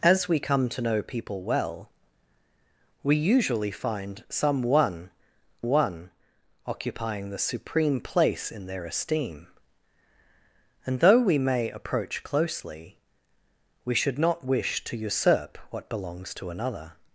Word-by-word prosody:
As 180 +2 +6
we 165 -3 +3
come 140 -2 +1
to 125 - -5
know 110 -3 +1
people 110 -6 -6
well, - - -2 1.1
we 145 +1 +5
usually 150 - +3
find 100 0 -5
some 145 -3 +1
one 115 - +2 0.5
one 105 - +1 0.6
occupying 105 -3 -5
the 100 - -7
supreme 150 -5 0
place - - +1
in 100 -4 -10
their 95 -2 -6
esteem, 100 - -3 1.4
and 130 -1 -2
though 200 - +9
we 185 - +4
may 130 -4 +1
approach - - -4
closely 145 - -3 0.8
we 125 0 -2
should 140 +2 +1
not 170 -2 +1
wish 130 -1 0
to - - -6
usurp 110 -2 +2
what - - -8
belongs 95 -3 -7
to 90 -2 -7
another. 85 -5 -6
120 Hz, 125 wpm, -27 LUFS, 100-150 Hz, 1.4 s, though